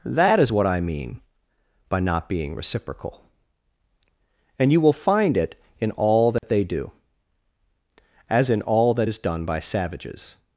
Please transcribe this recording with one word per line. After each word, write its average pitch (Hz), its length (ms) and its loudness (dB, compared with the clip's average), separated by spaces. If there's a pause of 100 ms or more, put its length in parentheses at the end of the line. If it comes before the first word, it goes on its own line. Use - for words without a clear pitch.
That 180 360 2
is 131 120 2
what 104 160 2
I 90 140 0
mean 76 400 -6 (680)
by 95 100 -2
not 87 280 -2
being 80 280 -4
reciprocal: - 680 -10 (1400)
and 135 140 4
you 170 80 4
will 151 240 4
find 196 320 2
it 82 240 -2 (180)
in 110 140 -2
all 110 400 2
that 113 160 -4
they 104 160 2
do: 87 280 -6 (1400)
as 123 180 2
in 107 140 2
all 113 320 2
that 113 160 0
is 110 100 -4
done 82 260 -4
by 80 160 -4
savages. - 760 -8 (200)